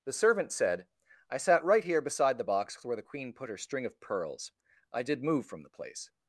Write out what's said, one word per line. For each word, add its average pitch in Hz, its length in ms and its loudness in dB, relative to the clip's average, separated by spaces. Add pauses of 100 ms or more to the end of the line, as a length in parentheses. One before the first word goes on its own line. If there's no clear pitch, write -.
The 135 80 -6
servant 214 380 2
said: 90 360 0 (420)
"I 127 80 -4
sat 165 260 4
right 202 200 4
here 170 180 0
beside 135 360 2
the 117 60 2
box 101 400 -2
where 120 120 -2
the 107 80 -10
queen 131 300 -10
put 127 160 -12
her 101 80 -6
string 131 280 -4
of - 140 -6
pearls. 85 520 -4 (400)
I 120 120 -2
did 131 200 -2
move 147 220 2
from 82 180 -14
the 67 80 -20
place. - 400 -12 (180)